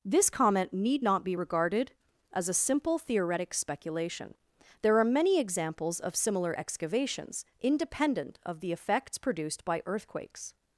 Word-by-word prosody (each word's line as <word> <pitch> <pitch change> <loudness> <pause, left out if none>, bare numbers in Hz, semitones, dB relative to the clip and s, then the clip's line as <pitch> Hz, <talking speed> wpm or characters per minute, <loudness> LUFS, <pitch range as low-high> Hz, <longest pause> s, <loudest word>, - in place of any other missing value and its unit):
This 375 - +6
comment 195 -8 +3
need 240 +8 +1
not 195 -3 +3
be 185 -1 -1
regarded 180 - 0 0.4
as 185 0 -1
a - - -2
simple 290 - +3
theoretic 180 - -1
speculation; 165 +3 -4 0.5
there 215 0 +6
are 225 - +6
many 320 +9 +4
examples 170 - -2
of 180 -2 -6
similar 180 -7 +1
excavations, 170 - -3 0.2
independent 295 +1 0
of 175 -3 -8
the 180 -2 -4
effects 205 +8 -1
produced 160 - -3
by 170 -2 -2
earthquakes. 205 +3 -7
190 Hz, 140 wpm, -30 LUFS, 170-255 Hz, 0.5 s, This